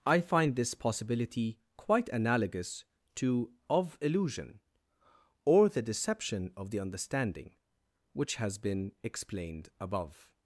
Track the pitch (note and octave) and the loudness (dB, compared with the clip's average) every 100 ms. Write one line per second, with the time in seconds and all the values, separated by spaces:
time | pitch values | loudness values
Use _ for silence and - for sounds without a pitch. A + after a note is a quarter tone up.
0 | C3 E3+ E3+ E3+ D#3 B2 A#2+ - A#2 - | 4 2 4 4 4 2 -2 0 -2 -2
1 | A2+ A#2+ A#2 - A2+ - _ - - A3 | -2 -2 -2 -2 -4 -6 _ -14 2 2
2 | A#3+ A#2 A2 A#2+ G2+ F2+ F2+ - - _ | 2 0 2 2 2 -2 -6 -12 -16 _
3 | _ - B2+ B2 A#2 _ - D#3 F3+ - | _ -2 0 0 -2 _ 0 0 0 -4
4 | D3 F3+ E3+ - C#2 - _ _ _ _ | 0 0 0 -4 -10 -16 _ _ _ _
5 | _ _ _ _ - F3+ G#3 C3+ A2+ G#2+ | _ _ _ _ 6 6 6 2 -2 -2
6 | - A3 - G#2 F#2 - G2 G#2 F#2+ F2+ | -2 -2 -4 -4 -4 -8 -6 -4 -4 -6
7 | - C3+ A#2 E2 - _ _ _ _ _ | -4 -2 -2 -4 -12 _ _ _ _ _
8 | _ - D3 - G#2+ G#2 G#2 G2 G2 _ | _ -4 -4 -2 -4 -2 -2 -2 -4 _
9 | A#2 - - G2 E2+ D#2+ - _ F#2 G2 | -8 -8 -8 -8 -6 -8 -12 _ -6 -4
10 | D#2+ - - _ | -6 -12 -20 _